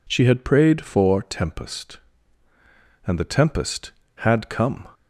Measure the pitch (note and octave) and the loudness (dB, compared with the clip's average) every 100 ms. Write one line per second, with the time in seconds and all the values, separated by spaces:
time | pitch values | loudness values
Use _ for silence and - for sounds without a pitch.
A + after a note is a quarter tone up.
0 | - - B2 A#2+ - C#3 D#3+ D#3+ - G2+ | -6 2 2 2 2 4 4 2 0 2
1 | F#2+ G2 - - E2 - - - - - | 2 2 -2 -6 -6 -6 -12 -14 -16 -20
2 | _ _ _ _ _ _ _ _ _ _ | _ _ _ _ _ _ _ _ _ _
3 | - F2 E2 - D3+ - C#2+ - - _ | -6 -4 -2 0 0 0 -6 -10 -14 _
4 | _ _ A2+ A2+ - - A2+ - - _ | _ _ 0 0 -2 -4 -2 -4 -14 _